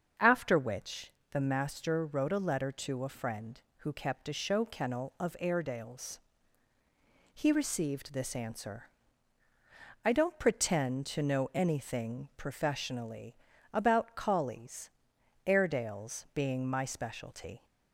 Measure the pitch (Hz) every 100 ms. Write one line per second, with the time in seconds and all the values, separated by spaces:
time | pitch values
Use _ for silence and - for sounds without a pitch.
0 | _ - 220 247 - 170 127 98 - -
1 | - _ _ 143 135 135 139 - - 160
2 | 160 143 139 202 185 135 135 - - 131
3 | 135 - 127 107 113 120 _ _ 151 143
4 | 143 131 - 147 - 202 226 - 131 123
5 | 135 _ 170 - 175 175 147 120 113 127
6 | - - _ _ _ _ _ _ _ _
7 | _ _ _ - 302 302 277 - 151 139
8 | - 139 123 127 113 110 107 107 - _
9 | _ _ _ _ _ _ _ - - -
10 | 214 240 339 - 240 - - 165 131 131
11 | 139 - 143 139 131 - 180 147 - 127
12 | 113 123 139 - 143 - 156 131 - 123
13 | 113 110 110 - _ - - 214 220 226
14 | - - - 185 131 110 120 - - _
15 | _ _ _ _ - 196 185 143 113 101
16 | 113 - - - 135 131 131 131 135 -
17 | 117 - - - - 107 _ _ _